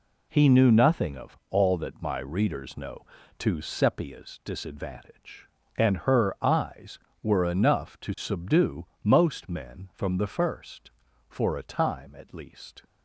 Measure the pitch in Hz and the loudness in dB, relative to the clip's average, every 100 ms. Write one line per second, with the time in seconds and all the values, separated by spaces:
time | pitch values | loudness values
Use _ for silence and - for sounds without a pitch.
0 | _ _ _ 147 147 127 131 110 135 170 | _ _ _ 4 6 8 8 8 6 2
1 | 82 67 60 - _ 98 95 90 73 67 | -4 -6 -16 -20 _ 2 2 2 -4 -6
2 | 76 65 67 87 107 71 67 - 69 60 | -6 -6 -4 -2 -2 -2 -10 -10 -12 -12
3 | _ - - _ 117 80 - - 131 - | _ -20 -20 _ -4 -4 -8 -2 -2 -2
4 | 73 62 - - - 90 80 73 73 62 | -10 -12 -18 -16 -12 -10 -10 -10 -12 -12
5 | - _ - - _ _ _ - 113 95 | -20 _ -20 -20 _ _ _ 0 0 2
6 | - 131 101 - 123 156 78 - - - | 2 2 2 0 0 0 -2 -12 -20 -20
7 | _ _ 110 101 87 90 127 123 78 - | _ _ 0 2 2 2 2 0 -4 -12
8 | - 95 - 92 90 160 131 76 - _ | -10 -8 -6 -6 0 2 2 -4 -14 _
9 | 104 139 175 - - 85 62 64 95 _ | 4 4 4 -2 -8 -8 -8 -16 -18 _
10 | 98 92 101 - 170 - - - - _ | -4 -2 -4 -2 -4 -4 -16 -20 -20 _
11 | _ _ _ - 107 73 - - 156 71 | _ _ _ -4 -2 -2 -8 -4 -2 -4
12 | 139 139 - 120 - - - - _ _ | -14 -20 -16 -14 -14 -16 -20 -20 _ _